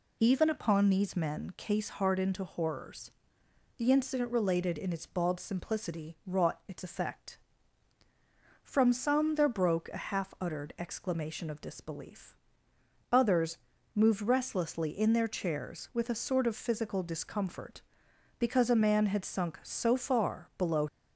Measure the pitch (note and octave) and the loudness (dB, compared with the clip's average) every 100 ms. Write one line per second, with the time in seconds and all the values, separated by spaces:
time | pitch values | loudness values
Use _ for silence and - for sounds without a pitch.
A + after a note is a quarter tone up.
0 | _ _ A3+ C4 D#4 D4+ - G3+ G3+ F#3+ | _ _ 2 6 4 2 2 4 4 4
1 | G3 F3 D#3 D3+ D#3 - - G#3 G#3 - | 2 0 -2 -4 -8 -10 -2 -2 -2 -2
2 | F#3+ F#3 F#3 F#3+ F#3 - D#3+ C3+ - - | 0 2 0 -2 -6 -4 -4 -4 -10 -16
3 | - _ _ _ _ _ _ _ A#3 C4+ | -18 _ _ _ _ _ _ _ 4 4
4 | B3+ B3+ A#3+ A#3+ G3 F3+ F3 E3+ F#3 E3 | 2 -4 0 0 2 2 0 -2 -4 -4
5 | - F#3 F3 F3+ - F#3+ - A3 - E3 | -4 -2 0 -2 -4 -6 -2 -4 -4 -8
6 | D#3 - F#3+ F#3 E3+ - - F3+ F#3 - | -10 -12 -4 2 2 0 -14 -12 -10 -4
7 | C#3 - - - _ _ _ _ _ _ | -4 -4 -20 -20 _ _ _ _ _ _
8 | _ _ _ _ _ _ - C#4+ B3 A#3+ | _ _ _ _ _ _ -2 4 4 4
9 | - D4 D#4 D4+ D4 A3+ F3+ E3 - - | 2 2 2 2 2 2 2 2 -2 -10
10 | - G3 G3 - F3+ D3+ D3 - F3 - | -4 -4 -4 -6 -6 -6 -10 -10 -10 -6
11 | - E3 D#3 - D#3+ D3+ D3 - - C#3+ | -4 -4 -4 -6 -8 -8 -10 -10 -10 -10
12 | - G3+ - _ _ _ _ _ _ _ | -12 -16 -20 _ _ _ _ _ _ _
13 | _ B3+ G#3+ F3 D#3+ - _ _ _ G#3 | _ 4 6 4 2 -4 _ _ _ 4
14 | A3 G3+ G#3 B3+ B3 F#3+ E3+ - D#3+ - | 4 4 2 0 0 -2 -2 -2 -4 0
15 | G#3+ A3+ A3+ - F#3 D3 B2 - - A#3 | 2 2 0 -2 -2 -2 -6 -12 -6 -4
16 | A#3 A3+ - C4 A#3+ G#3+ - A3 G#3+ F#3+ | -2 -4 0 0 0 -2 -4 -2 -2 -2
17 | E3+ E3 - G#3+ F#3+ - - - _ _ | -4 -6 -4 -4 -4 -6 -12 -16 _ _
18 | _ _ _ _ A#3+ C4 A#3 A#3 G#3+ G#3+ | _ _ _ _ 0 2 4 4 4 4
19 | G#3 G3 - - F3 - - - A#3 B3 | 2 0 -4 -4 -4 -6 -14 -2 0 0
20 | - A#3+ D#3+ G2 - - E3+ D#3 D3+ _ | 2 0 0 -4 -12 -4 0 0 0 _
21 | _ | _